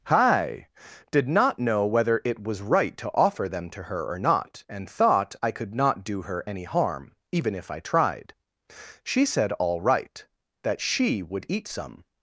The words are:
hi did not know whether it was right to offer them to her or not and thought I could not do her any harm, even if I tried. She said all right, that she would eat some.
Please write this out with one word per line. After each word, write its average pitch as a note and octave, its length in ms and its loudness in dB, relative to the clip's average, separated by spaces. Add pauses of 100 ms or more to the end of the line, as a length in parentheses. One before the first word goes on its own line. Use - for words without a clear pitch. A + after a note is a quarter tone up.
hi C3 600 2 (440)
did C#3 160 2
not F#3+ 320 2
know A2 260 2
whether A2+ 400 2
it A#2 180 -2
was G2+ 180 -4
right A#2 360 0
to - 160 -8
offer C#3+ 340 2
them F2 220 -6
to F#2 140 -12
her F2 280 -4
or F2+ 60 -4
not G#2+ 500 -2
and G2 220 -10
thought C#3+ 540 2
I C3+ 80 2
could G#2+ 240 -8
not C3 280 2
do G2 200 -4
her F2+ 220 -4
any G2 180 -6
harm, F2 500 -2 (180)
even B2 240 0
if F2 140 -10
I D#2+ 100 -6
tried. G#2+ 540 0 (680)
She C4+ 220 2
said A2 280 0
all F2 280 -2
right, - 440 0 (380)
that G#2 180 -2
she E3+ 400 0
would F2 280 -6
eat G#3 180 -4
some. - 380 -10 (180)